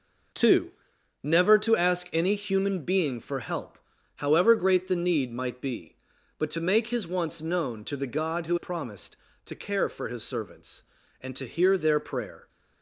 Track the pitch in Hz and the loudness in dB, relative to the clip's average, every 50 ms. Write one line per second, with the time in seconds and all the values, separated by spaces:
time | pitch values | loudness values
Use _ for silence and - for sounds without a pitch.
0 | _ _ _ _ _ _ _ - - 233 180 117 87 - - _ _ _ _ _ | _ _ _ _ _ _ _ 4 6 6 6 6 4 -2 -14 _ _ _ _ _
1 | _ _ _ _ - 147 160 170 180 196 214 208 - 226 220 175 175 180 180 175 | _ _ _ _ -2 2 2 4 6 6 6 6 6 2 2 4 4 2 2 0
2 | - - - 165 170 185 208 202 - - 196 190 196 196 196 175 135 143 190 190 | -2 -2 -2 0 2 2 0 -2 -2 0 0 2 2 0 -2 -2 -2 0 2 2
3 | 170 143 127 117 - - 143 131 - - 175 143 98 - _ - _ _ _ _ | 2 0 -2 -4 -6 -4 -6 -6 -4 -4 -4 -4 -4 -8 _ -20 _ _ _ _
4 | _ _ _ - 147 143 147 165 185 226 233 190 175 190 185 180 185 - 185 175 | _ _ _ -4 2 4 4 4 4 4 2 2 4 2 2 2 2 0 -2 0
5 | 170 180 175 147 131 123 117 123 127 127 123 - - 135 123 98 80 - _ _ | 2 2 2 2 0 -2 -4 -4 -4 -4 -6 -4 -4 -4 -4 -4 -8 -14 _ _
6 | _ _ _ _ _ _ _ _ 156 151 - 165 165 175 196 226 220 - 240 240 | _ _ _ _ _ _ _ _ -6 -4 -2 -4 0 2 2 0 0 0 -4 -4
7 | 180 165 180 185 170 156 - - 156 160 175 180 156 127 113 107 107 - 147 131 | -4 -4 -2 -2 -2 -2 -4 -6 -4 -2 -2 0 -2 -2 -4 -6 -6 -8 -4 -4
8 | 139 127 110 151 156 160 165 175 160 147 175 170 - - 180 170 143 117 104 92 | -4 -4 -2 -4 -2 -2 -4 -4 -2 -2 -2 -2 -2 -4 -6 -6 -6 -6 -8 -10
9 | - - - _ _ _ _ _ _ - - - - - 202 202 175 127 - - | -10 -12 -12 _ _ _ _ _ _ -12 -12 -10 -6 -4 0 0 0 -2 -2 -6
10 | 131 113 123 117 - - 135 117 107 90 85 80 - - - - _ _ _ _ | -6 -4 -4 -4 -4 -2 -2 -4 -6 -6 -12 -16 -14 -14 -14 -14 _ _ _ _
11 | _ _ _ _ - 131 127 - 135 113 - 165 180 190 196 180 151 156 151 151 | _ _ _ _ -10 -8 -6 -6 -8 -6 0 2 2 2 2 2 2 2 2 2
12 | 151 - - 127 107 92 85 82 - _ _ _ _ _ _ _ | -2 -2 -4 -4 -4 -4 -10 -16 -20 _ _ _ _ _ _ _